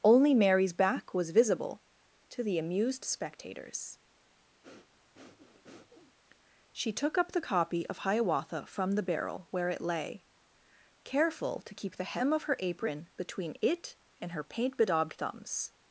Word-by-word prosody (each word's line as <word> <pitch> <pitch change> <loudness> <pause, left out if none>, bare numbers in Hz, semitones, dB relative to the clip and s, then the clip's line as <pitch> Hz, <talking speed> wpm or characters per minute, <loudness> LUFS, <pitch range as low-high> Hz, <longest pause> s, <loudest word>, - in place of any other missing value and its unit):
Only 255 +7 +9
Mary's 190 -5 +6
back 190 +2 +1
was 180 -3 0
visible 235 - +3 0.5
to 245 - -5
the 205 -7 0
amused 200 +11 -1
spectators. - - -6 2.7
She 225 - -2
took 295 - -1
up 355 0 +3
the 355 - 0
copy 170 - 0
of - - -7
"Hiawatha" 170 -7 0
from 190 0 -2
the 210 +1 +1
barrel 175 0 -3
where 180 -1 0
it 180 - -3
lay, 170 -3 -4 0.8
careful 315 +4 0
to - - -15
keep 195 -3 -8
the 185 +1 -5
hem 265 +5 +1
of 310 - +1
her 280 -3 +1
apron 175 -3 -3
between 180 -3 -6
it 345 +1 0 0.2
and 175 - -7
her 155 -3 -5
paint 245 - -3
bedaubed 160 - +3
thumbs. - - -4
190 Hz, 140 wpm, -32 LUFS, 175-250 Hz, 2.7 s, Only